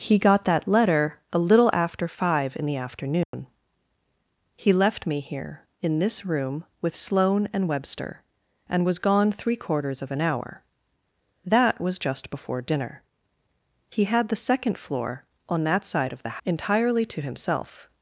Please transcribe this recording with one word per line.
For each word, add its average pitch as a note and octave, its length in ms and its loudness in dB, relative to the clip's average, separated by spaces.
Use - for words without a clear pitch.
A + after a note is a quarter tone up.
"He G#3+ 160 4
got G3+ 280 4
that E3+ 220 2
letter F#3 520 2
a F3+ 60 -2
little G#3+ 380 6
after E3+ 320 -2
five D3+ 480 -2
in D3+ 100 -4
the D3 100 -2
afternoon. C3+ 720 -4
He - 180 2
left F#3+ 320 2
me D3 140 -2
here, D3 420 -10
in D#3 160 2
this G#3 260 -2
room, D3 400 -2
with E3+ 140 -2
Sloane G3 580 0
and F#3+ 160 0
Webster, - 540 -6
and F3 160 0
was F3 140 0
gone G3+ 340 2
three A#3 240 -2
quarters C#3+ 460 -4
of C3 80 -8
an C#3 100 -4
hour. D#3 440 -4
That A3+ 340 2
was F3+ 200 -2
just - 320 -4
before B2+ 320 -6
dinner. C#3 400 -4
He G#3 140 2
had A3+ 240 0
the - 140 -4
second B3+ 320 0
floor, B2 480 -6
on E3 180 0
that E3+ 200 0
side C3+ 280 -2
of - 100 -16
the - 220 -8
entirely A3+ 640 0
to - 120 -8
himself. - 680 -6